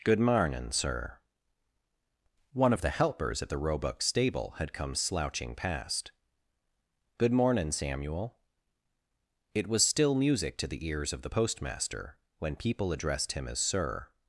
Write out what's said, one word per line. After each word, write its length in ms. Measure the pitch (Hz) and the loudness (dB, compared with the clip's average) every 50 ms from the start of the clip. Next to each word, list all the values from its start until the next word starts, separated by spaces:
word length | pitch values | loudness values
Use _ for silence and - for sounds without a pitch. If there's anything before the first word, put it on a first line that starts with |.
| - | 6
"Good 160 | 110 110 101 | 4 4 6
marnin', 520 | 117 123 120 113 90 76 65 60 60 58 | 6 4 6 4 4 2 0 -4 -6 -2
sir." 480 | - - - 69 60 60 - - - - _ _ _ _ _ _ _ _ _ _ _ _ _ _ _ _ _ _ _ _ _ _ _ _ _ _ - | -2 0 0 0 -2 -4 -6 -10 -12 -16 _ _ _ _ _ _ _ _ _ _ _ _ _ _ _ _ _ _ _ _ _ _ _ _ _ _ 2
One 200 | 127 131 123 | 4 6 6
of 80 | 117 101 | 6 4
the 100 | - 71 | 2 -2
helpers 520 | - - 151 160 - - 76 60 57 - | 2 2 2 2 2 -2 -4 -2 -2 -4
at 80 | - - | -4 -4
the 80 | 76 | -4
Roebuck 440 | 71 73 78 78 73 - - 58 - | -2 0 0 0 0 0 -4 -4 0
stable 500 | - - - 120 127 127 - - - - | -2 0 2 2 2 2 0 -2 -6 -6
had 200 | - - 78 73 | -6 -6 -6 -6
come 240 | - - 76 69 67 | -4 -6 -6 -4 -4
slouching 600 | - - - 98 85 73 69 - - - 60 60 | -4 -4 -2 -2 -2 -2 -2 -4 -6 -6 -6 -8
past. 560 | - - 92 82 65 - - - - - - _ _ _ _ _ _ _ _ _ _ _ _ _ _ _ _ _ _ _ _ _ | -6 -4 -4 -4 -4 -6 -6 -8 -8 -8 -12 _ _ _ _ _ _ _ _ _ _ _ _ _ _ _ _ _ _ _ _ _
"Good 160 | - 117 117 120 | 2 2 4 6
mornin', 380 | 127 123 127 123 110 82 76 | 4 4 4 4 2 0 0
Samuel." 640 | 73 - - 69 67 69 71 73 78 85 107 120 _ _ _ _ _ _ _ _ _ _ _ _ _ _ _ _ _ _ _ _ _ _ _ _ _ | -2 -2 -2 -2 -2 -2 -4 -4 -4 -4 -6 -6 _ _ _ _ _ _ _ _ _ _ _ _ _ _ _ _ _ _ _ _ _ _ _ _ _
It 140 | 110 98 | -4 -2
was 180 | 101 113 107 - | 0 2 2 2
still 300 | - - 151 151 143 139 | 4 4 4 4 4 4
music 420 | 131 135 147 143 101 82 67 - - | 4 4 4 2 2 0 -4 -4 -6
to 100 | - 73 | -6 -6
the 180 | 73 - 78 | -6 -6 -4
ears 260 | 80 76 76 73 - | -4 -2 -2 -2 -4
of 100 | - 64 | -6 -6
the 80 | - | -8
postmaster 920 | - - 113 113 110 - - - 64 - - - - - 50 50 - - _ _ _ _ _ | -2 0 0 0 0 0 -4 -6 -6 -4 -6 -6 -6 -6 -10 -10 -12 -16 _ _ _ _ _
when 160 | 85 78 71 | -6 -6 -6
people 360 | - - 113 120 - 101 90 | -2 -2 -2 0 0 0 -2
addressed 420 | 80 - - 78 69 - - - - | -2 0 0 -2 -2 -2 -4 -4 -4
him 140 | 76 67 | -6 -6
as 120 | 60 60 - | -6 -4 -4
"Sir." 500 | - - - 95 82 65 50 - - _ _ _ _ | -2 -2 0 -2 -2 -2 -4 -6 -10 _ _ _ _